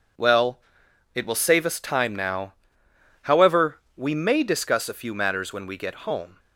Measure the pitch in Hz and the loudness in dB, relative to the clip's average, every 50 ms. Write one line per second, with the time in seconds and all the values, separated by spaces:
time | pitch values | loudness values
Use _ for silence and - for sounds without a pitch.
0 | _ _ _ - 117 120 120 117 120 123 127 _ _ _ _ _ _ _ _ _ | _ _ _ 0 4 4 6 6 4 0 -4 _ _ _ _ _ _ _ _ _
1 | _ _ _ 127 117 107 113 - - - 165 165 156 165 - - - - 143 131 | _ _ _ -8 -4 -4 -4 -2 2 4 2 2 2 -2 -6 -6 -6 -4 -2 0
2 | 123 113 104 95 95 95 95 95 98 98 _ _ _ _ _ _ _ _ _ _ | 0 -2 -2 -4 -4 -4 -4 -4 -6 -8 _ _ _ _ _ _ _ _ _ _
3 | _ _ _ _ _ - 147 165 185 185 160 170 165 151 147 _ _ _ _ - | _ _ _ _ _ 2 6 6 6 6 6 4 2 0 -2 _ _ _ _ -6
4 | 127 143 151 151 165 208 269 311 285 208 165 - - - 127 113 - - 107 - | -4 -2 -2 0 0 0 0 0 0 0 -2 -4 0 0 -2 -2 -2 -6 -10 -10
5 | - 117 104 101 101 98 95 95 92 - - 101 98 92 98 92 104 92 - - | -8 -8 -4 -2 -2 0 0 -2 -6 -6 -8 -10 -10 -10 -10 -8 -8 -10 -10 -8
6 | - 220 156 101 85 87 87 _ _ _ _ | -6 -6 -6 -6 -8 -12 -20 _ _ _ _